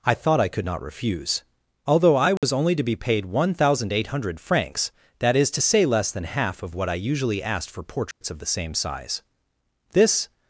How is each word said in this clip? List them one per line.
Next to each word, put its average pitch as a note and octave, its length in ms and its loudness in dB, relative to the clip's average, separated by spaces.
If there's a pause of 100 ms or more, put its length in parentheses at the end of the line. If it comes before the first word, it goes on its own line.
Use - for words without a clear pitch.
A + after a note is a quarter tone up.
I A#2+ 120 4
thought D#3+ 240 2
I G2+ 80 2
could F#2+ 180 -4
not F2+ 180 -4
refuse, D#2+ 600 -4 (420)
although D#3+ 300 6
I C#3 180 2
was D3 200 -2
only D#3+ 240 0
to C#3 80 -2
be A#2 100 0
paid G#2+ 300 0
one C#3 280 0
thousand C#3+ 380 2
eight G#2 180 -2
hundred G#2+ 300 -4
francs G2 540 -2 (260)
that A#2+ 160 2
is C3+ 160 4
to C#3 100 -4
say, G3 280 4
less A2 260 0
than F2+ 120 -6
half G2+ 380 -4
of E2+ 120 -10
what F2+ 160 -2
I F2 100 -4
usually A#2+ 420 -2
asked G2+ 280 -6
for - 120 -12
portraits - 480 -8
of D#2+ 80 -8
the - 80 -12
same D#2+ 280 -4
size. C2+ 480 -6 (720)
This G#3 360 4 (220)